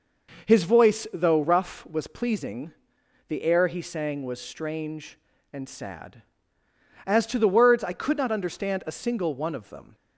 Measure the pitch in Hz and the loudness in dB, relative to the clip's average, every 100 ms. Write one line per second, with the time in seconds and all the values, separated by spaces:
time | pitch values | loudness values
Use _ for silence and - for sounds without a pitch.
0 | _ _ _ - - 220 165 233 226 220 | _ _ _ -16 4 4 6 6 6 4
1 | - 170 165 160 147 175 185 - - 156 | -8 0 2 2 4 2 0 -14 -8 -8
2 | - - 240 220 135 110 156 _ _ _ | -8 -6 -2 -2 -4 -8 -12 _ _ _
3 | _ _ _ 151 160 170 180 170 - 160 | _ _ _ -2 2 2 2 -2 -8 -6
4 | 151 143 127 123 - - 156 160 156 156 | -4 -4 -6 -8 -10 -8 -6 -6 -6 -8
5 | - - _ _ _ 139 135 - 107 82 | -12 -20 _ _ _ -12 -12 -10 -12 -12
6 | 85 113 _ _ _ _ _ _ _ - | -16 -20 _ _ _ _ _ _ _ -16
7 | - 214 220 233 202 202 240 240 175 180 | 0 0 0 2 4 6 6 4 0 -6
8 | - 294 254 214 180 - 196 190 - - | -4 -2 -2 -2 -4 -4 -4 -4 -6 -6
9 | 240 240 170 131 156 139 101 71 53 104 | -6 -2 -4 -2 -4 -6 -10 -18 -18 -20
10 | _ | _